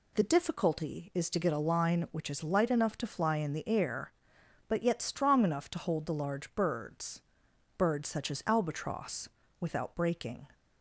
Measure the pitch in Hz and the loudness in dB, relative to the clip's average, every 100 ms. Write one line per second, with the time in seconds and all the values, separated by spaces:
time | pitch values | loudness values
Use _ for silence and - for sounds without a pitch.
0 | _ - 202 349 - - 180 - 147 - | _ 0 4 4 2 2 2 2 -6 -8
1 | 170 180 165 165 170 151 151 170 165 170 | -4 -2 0 0 2 2 2 2 2 2
2 | 165 160 - 147 156 190 240 240 226 - | 0 -6 -6 -6 0 2 4 2 2 -2
3 | 220 - 160 156 147 151 - 220 151 120 | -8 -2 0 0 -2 -4 0 0 0 -2
4 | - _ _ _ - _ _ 220 240 233 | -10 _ _ _ -20 _ _ 0 2 0
5 | - - 277 277 196 143 - 170 - 160 | -4 0 4 4 4 0 -6 -6 -2 -2
6 | 156 151 143 139 - - 185 120 - - | -2 -2 -2 -6 -6 0 0 0 -8 -12
7 | - - _ _ _ _ _ - 175 147 | -14 -14 _ _ _ _ _ 0 2 2
8 | - 151 - 143 - 226 165 - - - | -4 -4 -4 -4 2 2 2 -4 -6 -6
9 | - - - _ _ _ 170 127 120 - | -8 -12 -12 _ _ _ -4 -4 -4 -2
10 | 175 170 123 - 143 _ _ _ | -2 0 -8 -10 -16 _ _ _